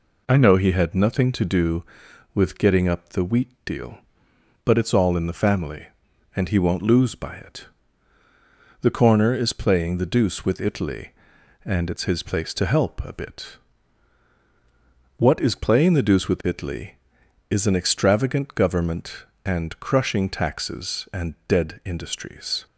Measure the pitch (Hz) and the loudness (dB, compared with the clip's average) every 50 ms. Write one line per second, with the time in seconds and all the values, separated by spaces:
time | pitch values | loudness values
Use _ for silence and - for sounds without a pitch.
0 | _ _ _ _ _ - 131 143 131 104 92 95 95 95 87 95 87 82 - 92 | _ _ _ _ _ 2 4 6 8 8 6 6 4 2 2 2 0 0 2 0
1 | 101 113 - - 127 127 123 - 110 85 98 90 85 82 82 85 - - - - | 0 0 2 0 0 0 0 -2 -2 0 2 2 2 2 0 -4 -6 -10 -20 -20
2 | - - - - _ _ _ 104 95 90 - - - 101 92 92 92 90 87 - | -20 -20 -20 -20 _ _ _ 0 0 0 0 2 2 4 4 4 2 2 0 -2
3 | _ _ - 98 90 90 113 123 127 _ _ _ _ - 82 67 60 60 - - | _ _ -4 -4 -2 0 0 0 0 _ _ _ _ -8 -6 -6 -8 -12 -14 -18
4 | _ _ _ _ _ _ _ _ _ _ _ _ _ - 110 113 110 - - 101 | _ _ _ _ _ _ _ _ _ _ _ _ _ 2 2 2 2 2 2 2
5 | 92 90 87 87 82 85 85 - - 104 101 92 82 73 76 78 - - _ _ | 4 4 2 0 -2 -4 -4 0 0 0 0 0 -4 -8 -10 -12 -16 -20 _ _
6 | _ _ _ _ _ _ _ 98 92 85 107 101 87 87 90 87 90 107 117 127 | _ _ _ _ _ _ _ -6 -4 0 2 2 2 2 0 0 2 4 4 4
7 | 131 113 - _ - - - - - - _ - - - _ _ _ _ _ _ | 4 0 -4 _ -12 -14 -12 -16 -20 -20 _ -20 -20 -20 _ _ _ _ _ _
8 | _ _ _ _ _ _ _ _ _ _ _ _ _ _ _ _ - 120 - - | _ _ _ _ _ _ _ _ _ _ _ _ _ _ _ _ -2 -2 2 4
9 | 120 117 110 107 107 117 131 - 120 110 - - - 110 95 87 82 85 90 87 | 4 6 6 4 4 0 0 -2 -4 -6 -6 -2 0 2 2 2 0 -2 -2 -4
10 | 90 85 - 120 113 92 - - - 95 92 - 101 104 - - 92 73 64 53 | -4 0 2 0 0 0 -2 -4 -4 -4 -4 -2 -4 -4 -4 -4 -8 -6 -6 -10
11 | - - _ _ _ _ _ _ _ _ _ _ _ - 98 87 87 85 85 - | -12 -16 _ _ _ _ _ _ _ _ _ _ _ -4 -2 -2 -2 -4 -6 -6
12 | - - 90 85 - - - 85 80 - - - 98 85 120 160 127 85 _ - | -4 -4 -4 -4 -4 -6 -6 -6 -6 -6 -4 -2 -2 0 2 0 0 -2 _ -8
13 | - 90 - - - - - - - - - _ _ _ _ _ _ _ _ _ | -10 -8 -10 -10 -12 -12 -12 -18 -18 -18 -20 _ _ _ _ _ _ _ _ _
14 | _ _ _ _ _ _ _ _ _ _ _ _ _ _ _ _ _ _ _ _ | _ _ _ _ _ _ _ _ _ _ _ _ _ _ _ _ _ _ _ _
15 | _ _ _ _ 113 123 151 - 160 120 - - - - 110 127 156 185 175 147 | _ _ _ _ 2 2 4 4 0 -2 -2 -2 0 2 2 4 4 4 2 2
16 | 110 95 98 95 - - 92 - - 87 85 - - 71 71 58 - - - _ | 4 4 2 2 2 0 -4 -2 -2 -4 -4 -4 -8 -8 -8 -10 -12 -14 -18 _
17 | _ _ _ _ _ _ _ _ _ _ 101 104 95 107 95 90 87 - - - | _ _ _ _ _ _ _ _ _ _ -2 0 2 2 0 0 0 -2 -2 2
18 | - 98 101 107 131 127 - 139 143 - _ - 101 87 92 87 85 85 82 90 | 4 4 4 4 0 -2 -2 -4 -6 -6 _ 0 0 2 2 0 -2 -2 -4 -6
19 | - - - - - _ _ _ _ 95 92 85 82 80 - _ - - - 131 | -8 -12 -16 -16 -20 _ _ _ _ -4 -4 -2 -4 -6 -10 _ -6 0 0 0
20 | 123 - - 104 95 95 - - 85 73 - - - - 67 60 - - - - | 0 0 -2 -2 -2 -2 -2 -4 -4 -4 -4 -8 -10 -10 -10 -10 -10 -10 -10 -10
21 | - _ - 92 85 82 76 _ _ - 101 90 82 80 - - _ 95 87 80 | -12 _ -8 -6 -6 -6 -8 _ _ 0 0 0 0 -2 -8 -12 _ -8 -8 -8
22 | 80 - - - - - - - - - - - - _ _ | -8 -10 -12 -12 -12 -18 -16 -16 -10 -8 -8 -8 -10 _ _